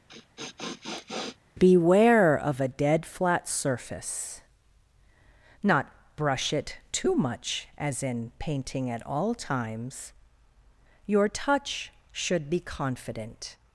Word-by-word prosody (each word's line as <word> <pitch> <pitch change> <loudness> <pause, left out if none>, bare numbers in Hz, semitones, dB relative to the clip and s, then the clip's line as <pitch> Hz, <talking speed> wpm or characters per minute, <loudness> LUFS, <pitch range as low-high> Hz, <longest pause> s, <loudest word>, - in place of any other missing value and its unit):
Beware 185 0 +8
of 145 -2 -3
a 135 - +1
dead 150 +5 +1
flat 175 -2 0
surface; - - -3 1.2
not - - +3 0.2
brush - - 0
it - - -4
too 375 - +1
much, - - -2
as 145 -3 -3
in 120 -3 -5
painting 135 -4 -5
at 115 -1 -7
all 200 +12 -1
times 120 - -6 0.9
your 205 0 +4
touch 280 +6 -1 0.2
should 170 -6 -2
be 175 - 0
confident. 125 -8 -8
150 Hz, 95 wpm, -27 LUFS, 130-185 Hz, 1.2 s, Beware